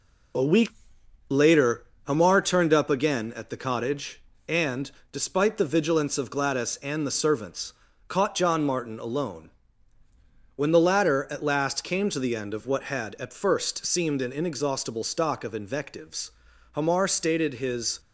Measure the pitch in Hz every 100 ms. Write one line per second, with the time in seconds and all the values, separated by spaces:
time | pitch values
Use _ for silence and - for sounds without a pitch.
0 | _ _ _ 135 139 202 233 - - -
1 | - - - 139 151 160 123 110 - _
2 | - 156 175 190 180 180 170 156 143 139
3 | 151 131 110 120 107 151 131 120 123 143
4 | - - - _ - 165 151 127 139 -
5 | - 139 - 190 208 214 156 160 151 160
6 | 147 - 120 139 143 131 113 - 139 151
7 | 139 - 156 139 95 - - _ _ _
8 | _ 185 208 202 180 160 143 131 120 110
9 | 117 131 123 85 - _ _ _ _ _
10 | _ _ _ - - - 147 165 170 196
11 | 185 139 135 139 147 143 139 - - 185
12 | 208 143 127 113 104 107 113 135 - 135
13 | 107 - 127 - 202 135 - - - 180
14 | 165 143 123 139 175 127 143 135 - 113
15 | 104 - 160 123 117 107 101 139 - -
16 | 156 - - _ - - - 147 160 175
17 | 190 - 165 160 156 120 131 123 110 -
18 | _